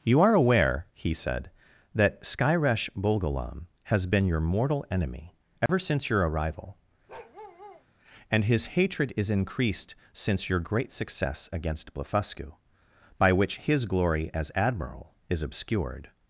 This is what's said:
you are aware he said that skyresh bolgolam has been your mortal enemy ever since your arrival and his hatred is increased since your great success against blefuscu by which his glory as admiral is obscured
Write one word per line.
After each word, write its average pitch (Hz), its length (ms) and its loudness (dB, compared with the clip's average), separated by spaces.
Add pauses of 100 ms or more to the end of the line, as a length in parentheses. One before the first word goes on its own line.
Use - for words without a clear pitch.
you 120 180 6
are 220 120 6
aware 113 600 4
he - 200 -2
said - 380 -4 (420)
that 104 280 2
skyresh 147 760 0
bolgolam 80 680 -2 (160)
has 95 240 0
been 95 200 4
your 82 120 2
mortal 113 500 0
enemy 76 480 -4 (240)
ever 185 160 2
since 147 320 -2
your 107 120 2
arrival 78 560 -2 (1500)
and 107 140 2
his 113 340 0
hatred 180 380 0
is 104 160 -2
increased 98 640 0 (160)
since - 380 -2
your 92 100 2
great 104 320 -2
success - 600 -4
against 78 400 -4
blefuscu 69 640 -4 (600)
by 95 140 6
which 190 280 2
his 143 260 0
glory 85 480 0
as 78 200 -2
admiral 95 640 -4 (140)
is 80 140 0
obscured 69 680 -4 (200)